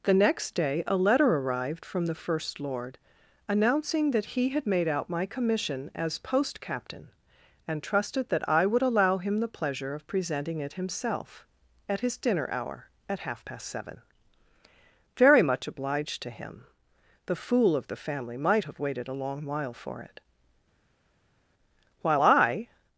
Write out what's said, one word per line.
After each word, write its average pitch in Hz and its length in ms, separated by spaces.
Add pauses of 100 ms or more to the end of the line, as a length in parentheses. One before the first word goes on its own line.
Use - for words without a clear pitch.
The 196 120
next 208 400
day, 151 320
a 196 100
letter 226 380
arrived 131 500
from 175 220
the 160 80
First - 440
Lord, 131 380 (500)
announcing 285 640
that 220 220
he 254 160
had 277 160
made 180 220
out 143 240
my 175 160
commission 214 680
as 165 240
post - 420
captain, - 500 (580)
and 156 160
trusted 208 460
that - 200
I 160 160
would 220 160
allow 202 380
him 202 220
the 226 140
pleasure 139 380
of 151 140
presenting 160 520
it 143 140
himself - 720 (420)
at 202 120
his 247 180
dinner 180 320
hour, 120 400 (180)
at 190 200
half 120 180
past - 240
seven. - 340 (1160)
Very 269 240
much 135 260
obliged 139 540
to 123 80
him: 110 380 (580)
the 180 100
"fool 226 400
of 127 120
the - 100
family" 123 400
might 185 260
have - 160
waited 139 300
a 135 100
long 139 240
while 143 300
for - 280
it. - 200 (1800)
While 160 200
I 196 480 (300)